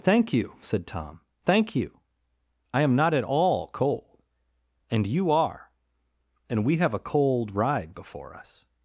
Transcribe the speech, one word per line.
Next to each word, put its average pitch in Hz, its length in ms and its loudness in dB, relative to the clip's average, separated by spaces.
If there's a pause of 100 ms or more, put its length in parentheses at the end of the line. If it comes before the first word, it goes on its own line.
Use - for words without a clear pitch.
'Thank 226 320 4
you,' 113 280 0
said 95 240 -4
Tom, 78 340 -10 (240)
'thank 220 320 2
you. - 240 -4 (720)
I 139 120 2
am 131 120 4
not 156 200 2
at 127 80 0
all 139 460 0
cold, - 520 -4 (680)
and 107 160 0
you 165 240 0
are; 151 420 0 (800)
and 110 160 0
we 156 100 2
have 156 160 0
a 101 60 -4
cold 123 580 -2
ride 110 380 -2
before 71 400 -16
us. - 320 -20 (180)